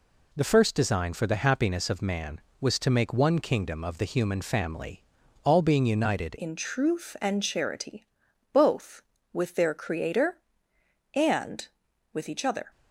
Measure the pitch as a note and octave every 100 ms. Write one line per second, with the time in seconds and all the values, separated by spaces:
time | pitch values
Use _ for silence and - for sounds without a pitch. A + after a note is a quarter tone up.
0 | _ _ _ - C#3 A3 A3 - B2+ G2
1 | F2 F2 G#2 G#2+ C3+ C3+ G#2+ F2 - F#2+
2 | G2 F2 D2+ D2+ _ _ C3 - - B2
3 | A2+ A#2 D3 E3+ - A#2+ F2+ D#2 E2 E2+
4 | G#2 C3 G#2 F#2+ - A#2 E2 D#2+ - -
5 | _ _ _ _ D3 E3+ D#3+ C#3+ B2 G#2+
6 | A2 G2 E2 - E3 D#3+ - - D4 E4+
7 | - - G3 G3+ G3+ F3 B2 D2 - G#3+
8 | _ _ _ _ _ C4 C#4+ - - -
9 | _ _ _ E3+ F3 - E3 D3+ - E3
10 | E3 G#3 D#4+ - _ _ _ _ _ _
11 | _ C4+ D#4 D#3 - - - _ _ _
12 | _ D#3 D#3 - C4+ A#3+ - _ _